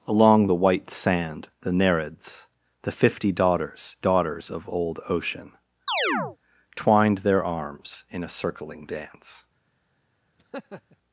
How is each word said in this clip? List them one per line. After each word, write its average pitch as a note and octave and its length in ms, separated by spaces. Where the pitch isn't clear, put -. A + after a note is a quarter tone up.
Along G#2+ 400
the F#2+ 80
white F#2 360
sand E2 600
the F#2 120
Nereids, E2+ 760
the - 100
fifty - 400
daughters F2 680
daughters E2+ 500
of E2 160
Old E2+ 320
Ocean, - 420
twined G#2+ 420
their G2 260
arms D#2 680
in F2 140
a D#2+ 40
circling D#2 580
dance. - 580